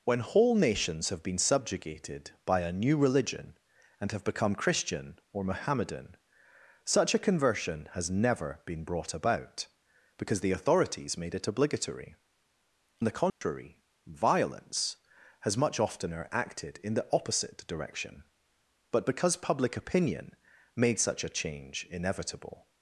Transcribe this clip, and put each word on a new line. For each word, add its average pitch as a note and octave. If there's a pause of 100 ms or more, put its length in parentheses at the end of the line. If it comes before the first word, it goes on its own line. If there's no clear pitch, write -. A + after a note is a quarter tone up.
When A#2+
whole A#3
nations G2+
have F#2
been F#2
subjugated E2 (120)
by F#2
a E2+
new B2
religion, C3 (420)
and G2+
have G#2+
become G#2
Christian D#2 (120)
or G2+
Mohammedan, F#2+ (680)
such -
a A3
conversion A#2
has E2+
never F#2+
been D#2+
brought E2
about E2 (500)
because G2
the F#2+
authorities F#2
made E2+
it -
obligatory A#2 (880)
(the A2
contrary, D2 (240)
violence G#2+ (460)
has G#2
much C#3
oftener E2+
acted -
in G#2+
the A#2
opposite -
direction), - (680)
but A2+
because E3+
public C3+
opinion A#2+ (400)
made A#2+
such -
a D#2
change C#2+
inevitable. - (140)